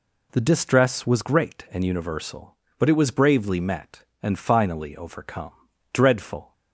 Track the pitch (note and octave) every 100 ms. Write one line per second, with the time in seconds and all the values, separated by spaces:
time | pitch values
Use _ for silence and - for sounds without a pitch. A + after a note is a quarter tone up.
0 | _ _ _ B2+ A#2 E3 - C3 B2+ -
1 | - B2 - D3+ D3 - - F#2 F#2 F2+
2 | E2 D#2 - D2 D2+ _ _ _ C3 D#3
3 | C#3+ - C#3 C#3 G2+ F2+ F#2 F#2 - -
4 | _ _ G#2 F#2+ - A2+ G2 D#2+ D2+ D2+
5 | E2+ - - - D#2 _ _ _ _ -
6 | C3 A#2 - - - _ _